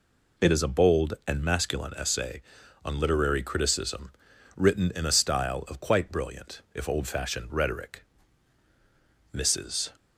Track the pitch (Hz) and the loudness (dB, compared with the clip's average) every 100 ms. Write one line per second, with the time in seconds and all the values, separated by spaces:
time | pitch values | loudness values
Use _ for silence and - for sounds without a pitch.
0 | _ _ _ _ 87 78 73 69 90 80 | _ _ _ _ 4 4 2 6 6 6
1 | 78 - - 73 78 90 - 69 - - | 2 -2 -4 -2 0 0 0 -4 -6 -6
2 | 67 65 64 - - - - - - 71 | -4 -2 -4 -10 -18 -20 -20 -12 -6 0
3 | 78 76 73 71 65 - 73 - - - | 2 2 2 0 -2 -2 0 0 -4 -8
4 | 65 _ _ - - - 95 101 90 - | -14 _ _ -20 -20 4 4 4 0 0
5 | 80 - - 69 65 65 - - - 107 | 2 2 2 0 0 -4 -8 -12 0 0
6 | - 76 65 - - - _ - - 73 | 2 -4 -6 -10 -16 -18 _ -10 -4 -4
7 | 67 69 65 62 60 76 69 57 - - | -2 -4 -4 -6 -4 -2 0 -2 -10 -18
8 | _ _ _ _ _ _ _ _ _ _ | _ _ _ _ _ _ _ _ _ _
9 | _ _ _ - - - - - - - | _ _ _ -2 0 -2 -4 -6 -6 -10
10 | _ | _